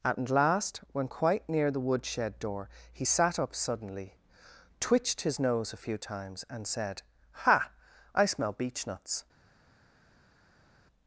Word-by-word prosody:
at 125 0 0
last, 150 +9 +3
when 135 -1 -2
quite 165 - +1
near 150 -2 +3
the 140 - -2
woodshed 125 -4 -1
door, 100 -3 -6 0.2
he 100 - -6
sat 170 +6 +5
up 130 - -2
suddenly, 100 -5 -4 0.6
twitched 245 0 +3
his 150 -5 -1
nose 120 -5 +1
a - - -11
few 110 -2 -5
times, 100 -3 -8
and 110 -4 -8
said, 100 -3 -3 0.3
"Ha! - - +5 0.4
I 200 - +6
smell 110 - 0
beechnuts!" 125 +4 -4
125 Hz, 130 wpm, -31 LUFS, 105-145 Hz, 0.6 s, I